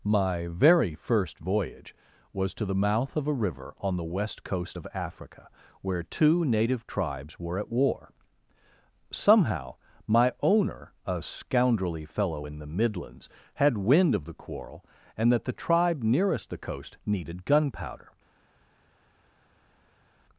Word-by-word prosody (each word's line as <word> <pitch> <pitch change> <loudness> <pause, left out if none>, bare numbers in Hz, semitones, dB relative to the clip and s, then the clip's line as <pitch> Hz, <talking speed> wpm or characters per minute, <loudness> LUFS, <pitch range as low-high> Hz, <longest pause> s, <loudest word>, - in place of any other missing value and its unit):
My 95 -5 +1
very 110 - +5
first 95 -4 -1
voyage 95 +3 -3 0.4
was 95 -1 -2
to 110 - -3
the 100 - -2
mouth 105 +7 +1
of 150 -2 -1
a 150 - +2
river 90 - -4
on 95 -2 -1
the 85 - -3
West 95 +6 -4
Coast 90 -2 -4
of - - -9
Africa, - - -8 0.3
where 90 -3 -2
two 160 - +3
native 115 -1 +1
tribes 75 -5 -4
were 85 +2 -4
at 105 - -5
war. 130 +4 0 1.0
Somehow, - - +3 0.3
my 120 +3 +5
owner 205 -2 +2
a - - -2
scoundrelly 95 -11 0
fellow 80 -3 -3
in 75 0 -8
the 75 - -10
Midlands 95 +4 -3 0.3
had 140 -6 +3
wind 135 - +5
of 85 - -4
the 85 +1 -10
quarrel, - - -11 0.3
and 115 +2 +4
that 120 - +1
the 125 - -2
tribe 170 -2 +1
nearest 135 - +1
the - - -6
coast - - -9
needed 90 -3 -3
gunpowder. 145 +1 0
105 Hz, 140 wpm, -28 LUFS, 90-125 Hz, 1.0 s, very